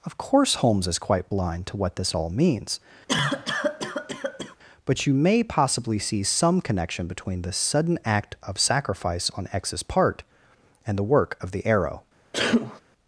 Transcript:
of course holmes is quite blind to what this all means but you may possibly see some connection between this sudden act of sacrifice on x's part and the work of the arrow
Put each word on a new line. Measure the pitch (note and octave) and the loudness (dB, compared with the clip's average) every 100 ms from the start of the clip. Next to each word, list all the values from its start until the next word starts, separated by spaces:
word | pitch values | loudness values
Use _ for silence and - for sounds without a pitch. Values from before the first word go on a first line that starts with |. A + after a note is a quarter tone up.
of | - - | -12 -12
course | - C4+ C4+ - | 2 4 4 4
holmes | B2+ G2+ F2 | 4 4 2
is | E2+ | -2
quite | - F#2+ - | 2 0 2
blind | G2 F2 E2+ F#2 | -2 0 -4 -6
to | G#2 | -2
what | F#2 | -2
this | - F#2 | -2 -2
all | F2 E2 | -2 -2
means | G2 F3 G#2+ - - - - - C4+ C#3+ C4+ - - - - - - - - - - - - - - - | 2 2 2 -4 -10 -10 -20 -2 0 0 -4 -4 -2 -4 -4 -8 -8 -8 -8 -8 -8 -14 -14 -20 -10 -2
but | C3+ C#3+ | 0 2
you | |
may | C3+ E3+ A#3 | 4 4 4
possibly | A#3 - C3+ - A#2 G#2 | 2 2 2 0 -2 -2
see | - G#2+ | 0 -2
some | G2 - E3+ F3+ | 0 2 4 2
connection | - F#2+ E2 - E2+ | 2 -2 -2 -4 -6
between | F#2 - F2+ | -6 -6 -4
this | F2+ - | -4 -4
sudden | - D3 E3 E3+ | 0 0 0 0
act | A2+ G#2 - - | 2 2 0 -14
of | - F#2+ | -10 -2
sacrifice | - C3 - - F2+ F2 - | 0 0 0 -4 -2 -2 -4
on | - F#2 | -6 -4
x's | G2 - F2 | -4 -4 -8
part | - F#3 D3 - - _ _ _ _ _ - | -2 2 2 0 -16 _ _ _ _ _ -4
and | G2+ | -2
the | |
work | G2+ C#3 F2 - | 4 4 2 -4
of | G2+ | -6
the | F#2+ - | -4 2
arrow | G#2+ D#2 F2 _ _ _ - - A3+ - - _ _ | 4 2 -4 _ _ _ -2 2 2 0 -14 _ _